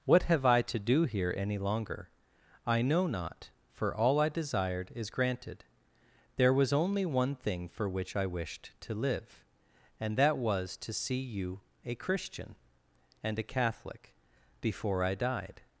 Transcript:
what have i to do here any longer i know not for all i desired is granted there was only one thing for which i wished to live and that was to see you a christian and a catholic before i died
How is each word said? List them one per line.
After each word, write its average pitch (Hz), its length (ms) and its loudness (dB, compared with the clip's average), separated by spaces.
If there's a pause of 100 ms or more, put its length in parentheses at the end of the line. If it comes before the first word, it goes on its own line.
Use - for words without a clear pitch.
what 165 180 8
have 143 220 2
i 123 180 8
to - 160 -2
do 123 240 4
here 101 340 0
any 101 200 0
longer 98 520 -2 (560)
i 117 160 2
know 160 260 2
not 92 440 -6 (220)
for - 220 -2
all 127 240 2
i 156 100 2
desired 95 680 -2
is 113 140 -6
granted 127 540 -4 (760)
there 131 160 6
was 135 200 4
only 190 320 2
one 135 300 0
thing 87 340 -4
for - 180 -4
which 92 280 -4
i 98 100 0
wished 87 460 -6 (100)
to - 140 -6
live 110 480 -4 (560)
and 107 180 -2
that 143 200 4
was 101 400 0
to - 160 -10
see - 260 -4
you 101 420 -4 (240)
a 123 100 -4
christian - 600 -6 (680)
and 110 140 -2
a 110 60 -4
catholic - 720 -4 (460)
before 101 440 -2
i 95 120 0
died 104 460 -4 (200)